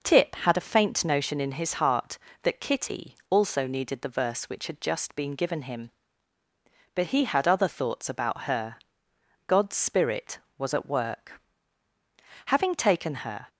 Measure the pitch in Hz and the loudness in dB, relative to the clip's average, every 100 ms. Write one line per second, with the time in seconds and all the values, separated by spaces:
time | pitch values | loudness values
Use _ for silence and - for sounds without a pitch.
0 | - 311 - - - 175 - 220 208 143 | 8 6 6 0 2 2 2 2 2 0
1 | 165 143 - 147 139 135 165 - 147 123 | 0 0 0 -4 -4 -4 -6 0 2 2
2 | - - - - - - - 277 - - | -2 -18 -18 -4 -4 -4 -4 -4 -2 -8
3 | - _ _ 196 202 - 131 131 131 131 | -10 _ _ 2 2 -2 -2 -4 -4 -6
4 | 127 127 120 120 - - - 151 - 160 | -4 -2 -2 -4 -10 -10 -8 -6 -4 -4
5 | - - 143 143 170 160 131 120 117 _ | -6 -6 -6 -4 -4 -4 -6 -10 -12 _
6 | _ _ _ _ _ _ _ _ _ - | _ _ _ _ _ _ _ _ _ -4
7 | 175 269 262 139 165 185 190 - 127 - | 0 0 2 4 4 4 2 0 -4 -2
8 | - 131 120 - - 123 110 113 _ _ | -8 -4 -4 -4 -2 -2 -2 -12 _ _
9 | _ _ _ _ - 185 208 - - 196 | _ _ _ _ 2 2 2 -4 0 2
10 | 139 107 - - _ _ 135 143 - 139 | 2 -2 -8 -18 _ _ -4 -2 -2 -2
11 | 117 - - - _ _ _ _ _ _ | -2 -6 -14 -20 _ _ _ _ _ _
12 | _ _ - - - 277 370 359 214 175 | _ _ -20 -18 -2 0 0 0 2 2
13 | 165 139 120 104 - | -2 -6 -8 -10 -12